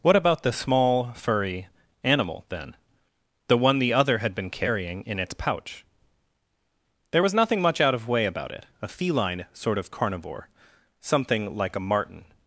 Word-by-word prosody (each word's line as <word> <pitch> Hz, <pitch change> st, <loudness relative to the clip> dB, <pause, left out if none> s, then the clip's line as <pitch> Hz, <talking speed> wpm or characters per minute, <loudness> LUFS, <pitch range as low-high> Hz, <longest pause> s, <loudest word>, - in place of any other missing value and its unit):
What 180 Hz, +4 st, +7 dB
about 175 Hz, -5 st, +4 dB
the 125 Hz, -, +1 dB
small, 125 Hz, 0 st, +2 dB
furry, 100 Hz, -6 st, -2 dB, 0.4 s
animal -, -, +2 dB
then; -, -, -10 dB, 0.7 s
the 120 Hz, -, +6 dB
one 135 Hz, +3 st, +4 dB
the 125 Hz, -3 st, +2 dB
other 135 Hz, -1 st, +4 dB
had 110 Hz, -2 st, -3 dB
been 95 Hz, 0 st, -6 dB
carrying 95 Hz, -3 st, -3 dB
in 105 Hz, -4 st, -6 dB
its 90 Hz, -1 st, -4 dB
pouch? -, -, -5 dB, 1.3 s
There 165 Hz, -, +5 dB
was 195 Hz, +2 st, +3 dB
nothing 225 Hz, -1 st, +3 dB
much 170 Hz, -3 st, +2 dB
out 135 Hz, -3 st, +5 dB
of 115 Hz, -1 st, -5 dB
way 120 Hz, -2 st, +2 dB
about 95 Hz, -5 st, -4 dB
it -, -, -13 dB, 0.2 s
a -, -, -6 dB
feline 115 Hz, -, -2 dB
sort -, -, -3 dB
of -, -, -5 dB
carnivore, -, -, -6 dB, 0.5 s
something 115 Hz, -8 st, -1 dB
like 100 Hz, -2 st, -3 dB
a 100 Hz, -, -4 dB
marten. 105 Hz, +2 st, -3 dB
120 Hz, 170 wpm, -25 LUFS, 100-140 Hz, 1.3 s, What